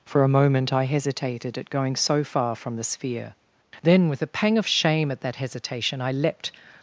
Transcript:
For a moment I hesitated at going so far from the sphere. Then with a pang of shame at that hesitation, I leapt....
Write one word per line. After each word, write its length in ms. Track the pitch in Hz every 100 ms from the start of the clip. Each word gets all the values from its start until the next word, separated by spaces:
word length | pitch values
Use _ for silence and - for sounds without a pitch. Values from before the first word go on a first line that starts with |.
For 180 | - 147
a 40 | 135
moment 460 | 135 143 135 131
I 120 | 131
hesitated 720 | 131 147 139 - 131 120 127 120
at 120 | -
going 260 | 139 131
so 280 | 131 - 147
far 320 | 143 143 120
from 200 | 113 127
the 80 | 117
sphere. 520 | 110 - 131 117 110 - _ _ _ -
Then 260 | 160 185 170
with 140 | 139
a 40 | 151
pang 320 | - 214 220
of 80 | 190
shame 440 | - 160 156 151
at 100 | 127
that 160 | 131 120
hesitation, 640 | 131 123 - 127 - 135
I 100 | 127
leapt.... 400 | 135 156 - - - - -